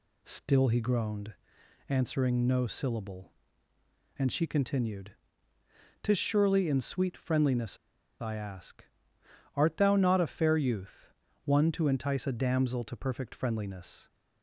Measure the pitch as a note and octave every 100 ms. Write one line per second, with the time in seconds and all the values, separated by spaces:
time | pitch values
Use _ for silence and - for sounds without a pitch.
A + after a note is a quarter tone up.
0 | _ _ - - - C3+ C3 A#2+ A#2 B2
1 | A2 G#2 G#2 - _ _ _ _ - C3+
2 | B2+ - B2+ B2 A#2+ B2+ B2 - C3+ A#2
3 | G2 F#2 F#2 _ _ _ _ _ _ _
4 | _ - C3 - E3 D3+ C3 C3+ A#2 G2
5 | G2 - _ _ _ _ _ _ - _
6 | - G#3 - G#3 G3+ G3 E3+ C3+ - -
7 | F#3 - - D#3 D3 B2 A2+ - _ _
8 | _ _ A2+ G#2+ G#2 F#2+ - - - _
9 | _ _ _ - _ - D#3+ - G3+ G3+
10 | F#3 F#3 E3 - D#3 D#3+ C3 A2 G2 -
11 | - _ _ _ - C#3+ D#3+ D#3+ D3+ C3+
12 | C#3+ C#3 D3 A#2+ B2+ C3 C3 B2 A#2 -
13 | C3+ B2+ B2 - B2 A2 G2+ F#2 - -
14 | - _ _ _